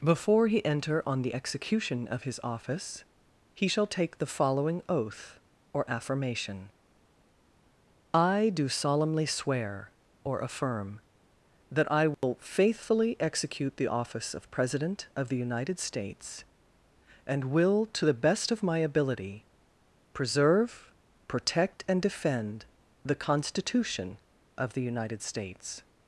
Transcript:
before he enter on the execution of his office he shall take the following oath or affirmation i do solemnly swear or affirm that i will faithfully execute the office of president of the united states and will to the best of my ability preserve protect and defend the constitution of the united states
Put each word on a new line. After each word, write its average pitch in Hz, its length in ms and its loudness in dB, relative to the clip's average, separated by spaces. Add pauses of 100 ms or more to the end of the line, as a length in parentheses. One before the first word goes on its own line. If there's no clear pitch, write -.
before 208 440 4
he 214 180 2
enter 151 400 0
on 131 160 0
the 123 140 -2
execution 127 720 -2
of 127 160 -4
his 123 180 -6
office 123 640 -6 (500)
he - 140 0
shall 208 200 2
take - 320 -2
the 151 120 -2
following 147 580 2
oath 120 520 -4 (320)
or 143 180 -2
affirmation 117 800 -4 (1400)
i 196 340 6
do 156 200 2
solemnly 156 580 2
swear 110 640 -4 (320)
or 135 160 -2
affirm 110 600 -4 (680)
that 151 220 2
i 151 160 4
will 135 300 0
faithfully 226 800 2
execute 147 580 -2
the 131 120 0
office 117 460 -4
of - 160 -12
president 143 680 -2
of 139 100 -2
the 123 160 -2
united 123 380 -4
states - 640 -8 (840)
and 135 240 -2
will 190 360 4
to - 180 -4
the 131 160 4
best 170 320 2
of 220 100 0
my 165 160 2
ability 131 680 0 (680)
preserve 143 800 2 (340)
protect - 640 0
and 185 120 2
defend 117 680 -2 (360)
the 139 140 0
constitution 147 1000 0 (380)
of 127 180 -4
the 131 80 -2
united 113 400 -4
states - 600 -8 (240)